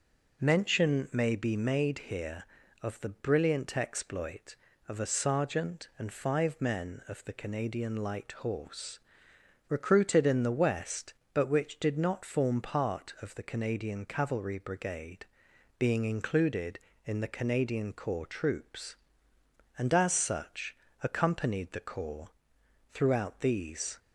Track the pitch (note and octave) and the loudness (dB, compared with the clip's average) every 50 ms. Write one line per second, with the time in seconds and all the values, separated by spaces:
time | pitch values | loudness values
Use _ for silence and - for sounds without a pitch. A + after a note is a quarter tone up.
0 | _ _ _ _ _ _ _ _ C3 C#3+ D#3+ F3+ G3+ - - - E3+ D3+ C#3+ C3+ | _ _ _ _ _ _ _ _ 4 6 6 6 4 2 4 4 6 6 6 4
1 | C3+ - - B2 A#2 A#2 A2+ G#2 A#2 A#2 A2 G#2 G#2+ A#2+ C3+ C#3+ D3 C#3+ C#3+ - | 2 0 0 2 4 4 2 2 2 0 0 2 0 2 2 2 2 2 0 -4
2 | - - G#2+ F2+ E2 D#2+ D#2+ E2+ - _ - - - _ _ _ - A2+ - - | -6 -6 -4 -4 -4 -6 -8 -10 -14 _ -20 -20 -20 _ _ _ -8 -8 -6 -6
3 | - G#2+ G2 _ - C3+ C#3+ D3+ E3 D#3+ D3+ C#3 B2+ - - C3+ A#2 - - - | -8 -10 -8 _ 0 2 4 4 4 4 2 0 -2 -2 -2 -2 -2 -2 -4 -10
4 | - - - F#2 E2 D#2 F2 - _ - - _ _ - _ _ _ - A2 G#2 | -8 -6 -6 -4 -4 -6 -8 -12 _ -20 -20 _ _ -20 _ _ _ -8 -4 -4
5 | G#2+ - - - - C#3 C3+ C#3 C#3+ C3+ - D#3 E3 E3+ F3 E3 - - _ - | -2 -2 -2 0 2 2 2 2 0 0 -2 -2 -2 -2 -6 -10 -14 -18 _ -8
6 | A2+ G#2 - - - C3+ C3+ D#3 E3 D#3+ D3 - C3+ B2 A2 F#2+ F2 F2+ F2 - | -8 -8 -8 -4 -2 0 2 2 2 0 0 0 0 0 0 0 -4 -6 -8 -10
7 | - - G2 - - - - - - G#2+ G#2 G#2+ A2+ A#2 A2+ A#2 A#2 A2+ A2 A2 | -10 -10 -12 -10 -10 -12 -10 -8 -6 -6 -4 -2 -2 -2 -2 -2 -2 -2 -2 -2
8 | G#2 G2+ G2+ G2+ - - - - - A#2+ G2+ D2+ D2 D2 - - - - - - | -2 -2 -4 -4 -6 -10 -14 -6 -4 -2 -2 -2 -6 -10 -12 -12 -12 -12 -14 -16
9 | _ _ - - - - - - _ - _ _ _ _ D3+ C#3+ - - F#3+ G3+ | _ _ -20 -20 -20 -20 -20 -20 _ -20 _ _ _ _ -4 -4 4 6 6 6
10 | G3+ - - E3 C#3+ C#3+ C3 B2+ A#2+ A#2+ A#2+ C#3 F3 D3+ G2 E2+ - - - - | 6 8 6 6 6 6 4 4 4 2 4 4 2 2 2 -2 -6 -8 -8 -8
11 | - - - _ _ _ _ D3+ C3+ C3 C#3+ D3+ C#3+ - - _ - D3+ C#3 D3+ | -8 -12 -20 _ _ _ _ 2 2 4 4 2 2 0 -8 _ 0 0 2 2
12 | E3 F3+ F#3+ - - - - D3+ C3+ B2+ B2 A#2+ - - - D3 C#3 A2+ F#2 - | 0 0 0 -2 -8 -2 0 2 2 4 2 0 -2 0 0 0 0 0 -2 -4
13 | - - - - - G2 - - - - - A2+ A2 A2+ A2+ G#2+ A2 G#2+ G2+ G2+ | -8 -14 -14 -14 -14 -12 -10 -12 -10 -6 -4 -2 0 0 -2 -2 -2 -4 -4 -6
14 | G2+ - - - C#3+ C3+ C3+ A2 G2 G2 G2 F#2+ - - F#2+ - - G2 F2+ D#2+ | -8 -6 -2 -2 0 0 0 -2 -2 -4 -6 -6 -6 -8 -8 -6 -6 -6 -6 -6
15 | D#2+ E2 F#2 - - _ _ _ _ _ _ - _ _ _ _ B2 A#2+ A#2 A2+ | -10 -12 -14 -16 -18 _ _ _ _ _ _ -20 _ _ _ _ 2 2 2 2
16 | A2+ A2 A2 G#2+ - - - D#3 E3 D#3 A#2+ F#2+ E2+ F2 F2+ - - _ _ _ | 0 0 -2 -2 -2 2 2 2 4 4 0 -2 -4 -4 -8 -12 -20 _ _ _
17 | _ - G#2+ G#2+ A2 - - - B2+ A#2+ A#2+ B2+ C3 A#2 A#2+ A2+ G#2 G#2 F#2+ - | _ -4 -2 -2 -2 -4 -4 -4 -2 0 2 2 2 0 -2 -4 -4 -6 -8 -6
18 | - A2+ F#2 E2+ D#2 - - - - D3+ G#2+ D2+ - _ - - - - - _ | -4 -4 -2 -2 -4 -8 -6 -2 0 0 0 -2 -6 _ -16 -14 -14 -14 -16 _
19 | _ _ _ _ _ _ _ _ _ _ _ _ _ _ _ - B2 B2+ D#3+ F3 | _ _ _ _ _ _ _ _ _ _ _ _ _ _ _ -4 0 4 6 6
20 | F#3 F3+ - - - - G#2 D#2+ D#2 - _ - - - - _ _ _ _ _ | 6 4 2 0 0 0 -2 -4 -4 -8 _ -10 -10 -10 -12 _ _ _ _ _
21 | - - - - E3 E3 E3+ - - B2+ G#2 F#2+ F2+ - - - - - - G2 | -4 -4 0 2 2 2 2 0 0 -2 0 -2 -4 -6 -8 -10 -10 -8 -8 -6
22 | E2+ D2+ D2 D2+ D#2+ - _ _ _ _ _ _ _ _ _ _ _ _ - - | -6 -6 -8 -10 -12 -16 _ _ _ _ _ _ _ _ _ _ _ _ -2 2
23 | C#3+ C3 B2+ A#2 G#2 F#2+ - - - C3 A#2+ G2+ E2+ D#2 D#2+ - - - - - | 2 4 4 2 0 -4 -6 -2 0 0 0 0 -4 -8 -8 -8 -8 -8 -8 -12
24 | _ _ | _ _